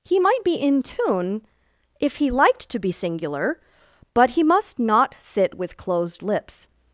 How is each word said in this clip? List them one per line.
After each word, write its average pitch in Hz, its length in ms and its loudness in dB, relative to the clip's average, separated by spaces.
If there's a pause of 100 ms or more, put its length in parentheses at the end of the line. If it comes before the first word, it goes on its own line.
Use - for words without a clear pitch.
He 381 160 0
might 403 240 2
be 339 120 0
in 277 280 0
tune, 208 580 -2 (580)
if 294 180 -2
he 285 140 0
liked 285 380 2
to 233 100 -6
be 185 120 -2
singular, 165 720 -4 (540)
but 247 160 6
he 320 140 0
must 349 360 0
not 226 380 2
sit - 380 0
with 180 200 -8
closed 175 460 -4
lips. - 460 -6 (260)